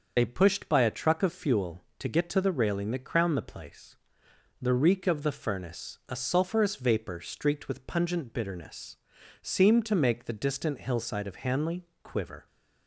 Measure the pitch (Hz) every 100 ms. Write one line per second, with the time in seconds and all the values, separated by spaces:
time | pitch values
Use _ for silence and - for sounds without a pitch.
0 | _ - 120 - 196 - - 147 117 -
1 | 156 160 180 - 151 110 90 90 _ _
2 | 123 147 - 196 190 156 107 101 101 127
3 | 131 170 175 147 127 - 76 - - _
4 | _ _ _ _ _ _ 123 123 156 196
5 | 190 151 147 - - 95 87 - - -
6 | - 123 - 180 185 220 202 - 127 110
7 | - 87 - - 147 147 - 127 - 175
8 | 170 175 127 - 98 90 78 - - -
9 | _ _ - - - - 196 233 226 202
10 | 127 117 - 107 139 - 160 139 127 120
11 | - 104 101 - 127 135 160 175 - _
12 | - 107 85 76 _ _ _ _